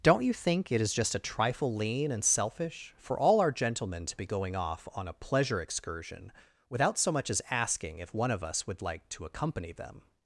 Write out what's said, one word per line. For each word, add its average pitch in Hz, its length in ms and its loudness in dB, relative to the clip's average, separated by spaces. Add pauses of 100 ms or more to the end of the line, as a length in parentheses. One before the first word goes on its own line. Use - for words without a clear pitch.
Don't 202 200 8
you 254 100 2
think 175 380 0
it 117 100 4
is 107 140 0
just - 180 2
a - 60 -2
trifle 117 560 0
lean 117 340 0
and 110 140 -2
selfish - 760 0
for - 220 -4
all 190 200 8
our 170 120 6
gentlemen 107 560 -2
to - 100 -8
be 98 80 -6
going 95 300 -2
off 82 400 -4
on 92 120 -6
a 87 60 -8
pleasure 131 480 0
excursion 82 680 -8 (380)
without 131 280 2
so - 140 2
much 143 180 0
as 107 120 0 (100)
asking 98 480 -2
if 85 120 -10
one 120 200 0
of 92 120 0
us 80 220 -4
would 101 160 -6
like 85 280 -6
to - 160 -10
accompany 87 460 -6
them?" - 300 -14 (240)